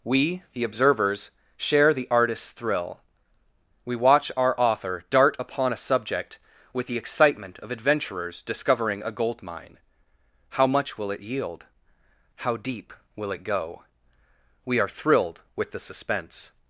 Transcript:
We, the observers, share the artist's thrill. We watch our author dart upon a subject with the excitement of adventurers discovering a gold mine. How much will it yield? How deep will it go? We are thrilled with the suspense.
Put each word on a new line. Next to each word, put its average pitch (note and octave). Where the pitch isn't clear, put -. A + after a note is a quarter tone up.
We, C#3
the A#2+
observers, A2
share D3
the C3
artist's A#2+
thrill. F#2+
We A#2+
watch C3
our B2+
author G2
dart C#3
upon B2+
a A2+
subject A2+
with B2
the A#2+
excitement A2
of A2
adventurers A2
discovering A2
a A2
gold A#2
mine. E2
How C3+
much C3+
will G#2
it G2+
yield? G#2
How A#2+
deep A2
will G2+
it F#2
go? F2+
We B2
are G2+
thrilled G2+
with -
the G2+
suspense. -